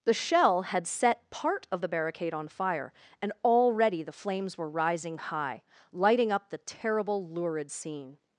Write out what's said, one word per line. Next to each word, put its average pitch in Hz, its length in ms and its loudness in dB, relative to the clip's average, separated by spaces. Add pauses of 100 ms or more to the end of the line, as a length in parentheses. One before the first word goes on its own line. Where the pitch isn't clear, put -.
The 226 100 4
shell 226 500 4
had 180 240 -2
set - 420 0
part - 420 -2
of 180 120 -2
the 180 60 -4
barricade 165 460 -2
on 156 140 -6
fire, 160 460 -4 (280)
and 202 120 -4 (100)
already 226 580 4
the 156 120 -10
flames 190 440 -4
were 160 120 -6
rising 165 480 -2
high, 143 440 -6 (300)
lighting 214 400 2
up 202 200 -4
the 156 80 -10
terrible, 208 680 -4
lurid 160 440 -4
scene. 143 480 -12 (220)